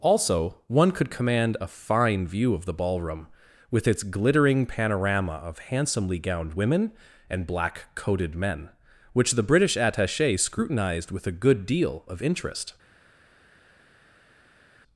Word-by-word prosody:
Also, 100 - +2
one 155 +10 +5
could 135 - -2
command 120 -2 +1
a 95 - -5
fine 110 -3 +1
view 110 +7 +1
of 85 0 -9
the 90 - -4
ballroom 85 -2 -4 0.4
with - - 0
its - - +2
glittering 135 +7 +3
panorama 100 -6 -1
of 80 0 -11
handsomely 130 -9 -2
gowned 80 -2 -5
women 165 - +1 0.4
and 90 -1 -4
black 85 -1 -5
coated 95 -6 -2
men, 90 -3 -4 0.4
which 125 0 +4
the 115 -2 +2
British 170 - +5
Attache 110 +2 +2
scrutinized 95 - -1
with 95 -1 -8
a 95 - -2
good 100 +2 +3
deal 160 +5 -1
of 90 +5 -11
interest. 180 +5 -3
100 Hz, 130 wpm, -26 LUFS, 90-130 Hz, 0.4 s, one